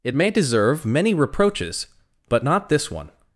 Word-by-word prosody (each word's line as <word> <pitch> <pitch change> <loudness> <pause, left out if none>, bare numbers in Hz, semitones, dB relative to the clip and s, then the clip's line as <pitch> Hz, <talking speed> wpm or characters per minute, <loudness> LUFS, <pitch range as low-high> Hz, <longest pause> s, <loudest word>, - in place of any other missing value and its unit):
It 125 +2 -4
may 175 +9 +2
deserve 140 - +1
many 205 - +2
reproaches, 200 +6 -1 0.4
but 120 +1 +1
not 200 +9 0
this 150 -1 0
one. 80 -1 -12
145 Hz, 160 wpm, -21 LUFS, -, 0.4 s, may